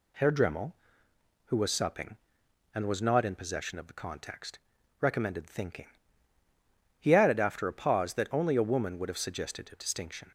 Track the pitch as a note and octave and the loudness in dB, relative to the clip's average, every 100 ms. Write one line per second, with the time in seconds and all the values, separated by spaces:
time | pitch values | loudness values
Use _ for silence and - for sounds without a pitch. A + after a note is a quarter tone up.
0 | _ - C#3+ D3 G#2 D#2 B2 - _ _ | _ 0 2 4 2 2 -8 -12 _ _
1 | _ _ _ _ _ A#2 G2+ - F2+ - | _ _ _ _ _ 0 0 0 -2 -4
2 | - A2 _ _ _ _ _ A2+ G#2 G2 | -12 -14 _ _ _ _ _ -6 -2 0
3 | A2+ A#2+ A2 F#2 F2+ E2+ - E2+ D#2+ - | 4 4 2 -6 -6 -6 -6 -10 -12 -12
4 | F2 D2+ - - - - _ _ _ _ | -10 -10 -12 -12 -14 -16 _ _ _ _
5 | C#3 B2+ G#2+ F2 D#2+ - F#2 - - _ | 0 2 -2 -4 -8 -8 -8 -10 -18 _
6 | _ _ _ _ _ _ _ _ _ _ | _ _ _ _ _ _ _ _ _ _
7 | D3 E3+ G3+ A2 G#2 - F#2+ - - G#2+ | 6 8 8 4 0 0 -6 -2 0 2
8 | F2+ - G#2+ C#3 E3+ B2+ A2 B2+ G2 F2+ | 0 -2 -2 0 2 2 4 2 0 -4
9 | F#2 F2 - F#2 D#2+ - - - - - | -6 -4 -6 -6 -6 -8 -14 -12 -8 -6
10 | E2+ - - | -8 -12 -14